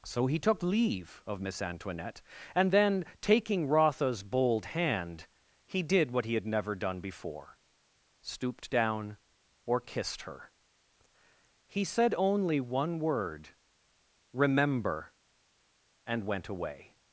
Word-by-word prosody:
So 120 +1 -1
he 150 +5 +1
took 215 +4 +2
leave 175 - 0
of 105 -2 -6
Miss 95 0 -5
Antoinette, 90 -2 -7 0.3
and 185 +1 +5
then, 200 -2 +5 0.2
taking 210 -6 +3
Rotha's 145 -7 +3
bold 115 -1 +1
hand, 100 - -2 0.4
he 185 -1 -1
did 165 -5 +3
what 125 -2 0
he 115 +1 -2
had 110 - -1
never 105 -1 -1
done 95 -1 -4
before; 95 -2 -10 0.6
stooped 125 -1 -6
down 110 -4 0 0.5
or - - +2
kissed - - -5
her. - - -14 1.1
He 200 0 -2
said 235 +3 +3
only 190 -6 +2
one 135 +7 -2
word, 80 - -2 0.8
"Remember!" 140 -2 +2 0.9
and 115 -3 -2
went 100 -4 -4
away. - - -8
130 Hz, 125 wpm, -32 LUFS, 105-175 Hz, 1.1 s, and